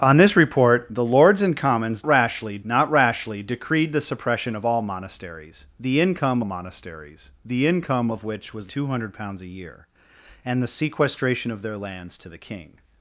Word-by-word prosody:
On 135 +1 +6
this 200 +4 +8
report, 125 -8 +4
the 120 +2 -2
Lords 150 - +6
and 180 -5 +1
Commons 115 -6 -1
rashly, 115 -7 +1
not 120 +7 +1
rashly 115 -7 +1
decreed 155 +7 -2
the 150 - 0
suppression 120 -4 -4
of 105 - -11
all 115 0 0
monasteries 90 -6 -11
the 130 +4 0
income 150 -9 0
monasteries 80 -6 -13
the 125 +5 -1
income 135 -9 0
of 110 -1 -7
which 110 -1 -9
was 105 -4 -13
two 140 +8 -6
hundred 110 -7 -6
pounds 100 -3 -11
a 90 - -16
year, 90 -3 -17 0.6
and 125 0 -2
the 120 - -2
sequestration 130 -3 -1
of 105 - -12
their 110 -1 -7
lands 95 -4 -11
to - - -16
the - - -19
King. - - -15
115 Hz, 175 wpm, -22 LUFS, 100-135 Hz, 0.6 s, this